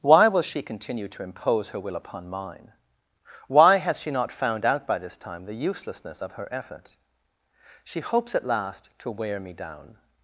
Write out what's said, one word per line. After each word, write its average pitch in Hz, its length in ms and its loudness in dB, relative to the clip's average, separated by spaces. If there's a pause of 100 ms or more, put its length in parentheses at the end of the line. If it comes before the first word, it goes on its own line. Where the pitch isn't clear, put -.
'Why 160 260 10
will 190 140 4
she 147 200 -4
continue 110 480 -8
to - 140 -12
impose 104 460 -2
her 107 100 -8
will 95 160 -6
upon 90 320 -10
mine? 95 440 -10 (760)
Why 165 300 8
has 165 240 -2
she - 80 -6
not 131 220 -2
found 113 340 -2
out 139 220 2
by 104 100 0
this 87 180 -10
time 90 300 -14
the 104 80 -10
uselessness 110 720 -8
of 95 120 -8
her 101 180 -10
effort? - 440 -12 (880)
She - 160 -8
hopes 233 340 -2
at 165 120 -2
last 104 440 -4 (100)
to 123 120 -8
wear 104 280 -4
me 92 140 -10
down. 82 440 -14 (260)